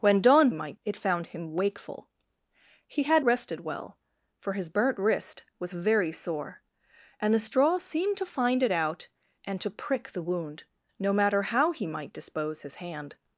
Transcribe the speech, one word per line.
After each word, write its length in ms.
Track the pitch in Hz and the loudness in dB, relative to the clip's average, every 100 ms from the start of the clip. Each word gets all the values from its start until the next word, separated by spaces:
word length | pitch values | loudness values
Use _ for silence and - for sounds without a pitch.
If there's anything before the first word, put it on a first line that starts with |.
When 180 | 202 202 | 6 6
dawn 300 | 247 294 277 | 8 8 6
might 260 | 160 156 - | 2 -8 -8
it 100 | 214 | -8
found 320 | - 196 175 170 | -4 -2 -2 -4
him 260 | - 165 | -8 -6
wakeful. 540 | 160 196 - - - _ _ _ _ _ _ _ _ _ | -2 -2 -2 -12 -14 _ _ _ _ _ _ _ _ _
He 160 | - | -4
had 220 | 277 320 | 4 4
rested 380 | 247 247 - 160 | 4 0 -2 -6
well, 360 | 170 143 - - _ _ _ _ | -6 -8 -10 -18 _ _ _ _
for 100 | - | -6
his 180 | 196 165 | -4 -2
burnt 300 | 202 254 220 | 0 0 2
wrist 440 | 202 190 - - _ _ | 0 0 -2 -12 _ _
was 120 | 175 | -6
very 400 | 175 185 220 170 | -2 2 2 2
sore, 500 | 165 - 151 147 - _ _ _ _ _ _ | -2 -4 -4 -6 -12 _ _ _ _ _ _
and 140 | 214 | 2
the 60 | 220 | 2
straw 380 | - 254 294 359 | 2 2 4 2
seemed 400 | - 311 392 392 | -2 -2 0 -2
to 80 | 370 | -4
find 380 | - 247 254 | -2 0 2
it 80 | 247 | 2
out 360 | 175 156 175 - _ _ _ - | 0 -2 -4 -14 _ _ _ -8
and 160 | 190 | -4
to 80 | 202 | -4
prick 400 | - - 262 - | -8 -4 -4 -2
the 140 | 185 | -6
wound, 400 | 165 180 156 156 - _ _ _ | -4 -4 -4 -10 -18 _ _ _
no 160 | 196 | 0
matter 300 | 202 202 202 | 2 2 2
how 280 | 196 226 320 | 0 2 2
he 140 | 311 175 | 0 -6
might 260 | 151 143 | -6 -10
dispose 520 | - - 160 151 156 | -10 -8 -4 -4 -6
his 120 | 139 - | -10 -10
hand. 400 | 175 151 143 - _ | -10 -10 -10 -14 _